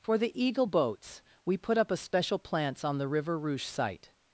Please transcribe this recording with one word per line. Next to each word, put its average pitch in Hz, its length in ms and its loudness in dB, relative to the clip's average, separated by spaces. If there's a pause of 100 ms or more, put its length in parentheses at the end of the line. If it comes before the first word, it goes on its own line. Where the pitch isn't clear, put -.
For 220 160 2
the 220 140 0 (100)
Eagle 254 240 2
Boats 151 580 0 (220)
we 185 140 0
put 226 180 0
up 220 160 2
a 175 60 0
special 180 400 0
plants 151 480 -2
on 143 120 0
the 139 100 -2
River 151 300 0
Rouge 147 260 -2
site. - 480 -4 (220)